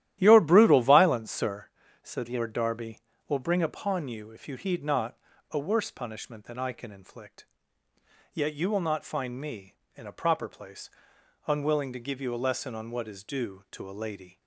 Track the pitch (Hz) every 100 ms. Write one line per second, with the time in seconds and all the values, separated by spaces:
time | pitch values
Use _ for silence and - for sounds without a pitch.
0 | _ _ 190 220 151 185 220 139 120 147
1 | 180 120 110 - 113 101 - _ _ _
2 | - - 120 123 117 110 113 113 113 110
3 | _ _ _ 139 127 180 165 - 202 185
4 | 139 110 107 113 - 131 190 175 143 139
5 | 113 _ _ _ _ 147 151 220 - -
6 | 117 110 - 110 107 120 131 123 113 98
7 | 95 123 104 - - _ _ _ _ _
8 | _ _ _ - 151 147 185 208 165 151
9 | - 147 127 123 151 110 95 _ _ -
10 | 110 - 170 160 110 - 98 98 - _
11 | _ _ _ _ - 147 143 151 135 123
12 | 123 135 131 120 131 123 135 110 113 120
13 | 110 98 - 135 113 98 _ - 95 98
14 | 110 98 92 _